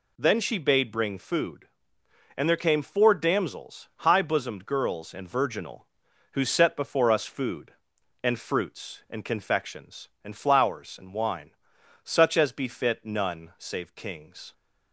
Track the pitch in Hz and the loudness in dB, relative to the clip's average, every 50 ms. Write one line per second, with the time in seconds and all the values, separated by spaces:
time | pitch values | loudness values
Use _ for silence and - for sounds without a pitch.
0 | _ _ _ - 123 156 208 233 - - 233 185 139 143 139 135 131 113 101 113 | _ _ _ 0 2 2 2 4 0 -2 -4 0 2 2 2 2 2 0 -2 -2
1 | 113 104 98 92 - - 175 160 123 87 78 - - _ _ _ _ _ _ _ | -2 -2 -4 -8 -6 -4 -2 -2 -2 -4 -8 -14 -20 _ _ _ _ _ _ _
2 | _ _ _ _ _ _ _ - 143 160 170 165 - 165 151 151 143 - _ 202 | _ _ _ _ _ _ _ -2 0 0 0 2 2 0 0 0 0 -4 _ 6
3 | 214 220 202 160 156 165 180 208 190 151 - 82 64 - - - - _ _ _ | 6 6 6 6 2 0 2 2 0 -2 -6 -10 -14 -14 -18 -20 -20 _ _ _
4 | - 160 175 190 185 143 160 147 120 127 107 95 92 - 143 139 131 107 90 82 | 4 4 4 4 4 2 0 0 0 -2 -8 -8 -6 -4 -2 0 0 0 -2 -4
5 | 82 - - 90 95 85 - 127 139 131 110 104 85 69 58 - _ _ _ _ | -8 -10 -12 -12 -10 -4 -2 -2 -2 0 -2 -8 -8 -8 -12 -16 _ _ _ _
6 | _ _ _ _ _ _ _ 139 135 - - - 170 160 - - 139 - - 139 | _ _ _ _ _ _ _ -2 -2 0 4 4 4 4 4 -4 -6 -4 0 2
7 | 123 117 110 107 - - - - 135 117 90 73 - - _ _ _ _ _ _ | 4 4 4 2 0 -6 -6 -4 -4 -4 -4 -6 -10 -18 _ _ _ _ _ _
8 | _ _ _ _ - 123 123 - - - 139 123 95 - _ - - - - - | _ _ _ _ -2 -2 -2 -4 -6 -2 -2 -2 -2 -2 _ -14 -16 -16 -16 -18
9 | _ _ - 110 - - 117 107 - - 110 98 - - - 78 76 - - - | _ _ -12 -12 -6 -4 -6 -6 0 0 0 0 0 -6 -16 -16 -18 -18 -20 -20
10 | - _ _ _ _ 104 101 - - 143 139 135 123 101 85 73 73 - - - | -20 _ _ _ _ -14 -14 -4 2 4 4 4 4 2 0 -6 -12 -16 -18 -16
11 | - 92 95 107 113 110 95 80 76 82 _ _ _ _ _ _ _ _ _ _ | -16 -10 -6 -4 -2 -2 -4 -6 -10 -18 _ _ _ _ _ _ _ _ _ _
12 | _ - - - 165 156 - 165 156 131 - - 135 117 - - 131 120 113 - | _ -2 4 4 4 6 6 2 2 2 0 -6 -8 -8 -6 -2 -2 -2 -2 -2
13 | _ 110 104 107 98 92 85 82 82 85 _ _ - - - 92 87 - _ - | _ -4 -2 -2 -2 -2 -4 -6 -14 -20 _ _ -12 -8 -8 -8 -8 -10 _ -12
14 | - 104 87 78 76 80 - - - - _ _ _ _ _ _ _ _ | -10 -10 -10 -10 -14 -20 -20 -20 -20 -20 _ _ _ _ _ _ _ _